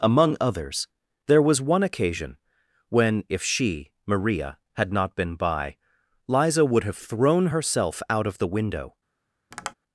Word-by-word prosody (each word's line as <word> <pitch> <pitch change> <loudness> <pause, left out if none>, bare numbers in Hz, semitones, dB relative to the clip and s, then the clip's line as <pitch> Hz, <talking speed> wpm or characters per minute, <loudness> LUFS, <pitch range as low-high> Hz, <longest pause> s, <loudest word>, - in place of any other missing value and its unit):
Among 150 +8 +5
others, 85 - -2 0.4
there 150 +1 +7
was 150 -2 +4
one 170 +8 +2
occasion, 85 - -3 0.5
when, 110 -3 +2
if 95 -2 -4
she 90 - -1 0.2
(Maria) 100 -8 -2 0.2
had 90 - -2
not 95 -1 -1
been 85 -3 -4
by, 80 -5 -3 0.5
Liza 155 +5 +4
would 120 -4 +2
have 100 - -6
thrown 150 +10 +2
herself 160 -3 -1
out 110 0 0
of 100 -2 -5
the - - -1
window. 105 +2 -5
110 Hz, 140 wpm, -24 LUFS, 90-145 Hz, 0.5 s, there